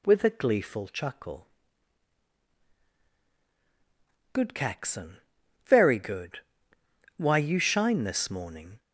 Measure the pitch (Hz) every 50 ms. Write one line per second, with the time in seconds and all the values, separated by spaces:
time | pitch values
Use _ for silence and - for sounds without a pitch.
0 | _ 196 208 202 - 220 220 - - 123 107 101 95 - - 110 101 92 - -
1 | - 139 - _ - 87 71 78 - _ _ _ _ _ _ _ _ _ _ _
2 | _ _ _ _ _ _ _ _ _ _ _ _ _ _ _ _ _ _ _ _
3 | _ _ _ _ _ _ _ _ _ _ _ _ _ _ _ _ _ _ _ _
4 | _ _ _ _ _ _ _ 262 254 - - - 143 117 92 _ - - - 107
5 | 85 80 92 - _ _ _ _ _ _ _ _ _ - 262 240 196 151 123 104
6 | - - 101 92 87 87 - - _ _ _ _ _ _ _ _ _ _ _ _
7 | _ - _ - 170 147 151 156 147 147 175 180 - - - 208 214 233 233 165
8 | 110 98 90 - - - 98 92 87 85 80 80 80 87 104 - _ _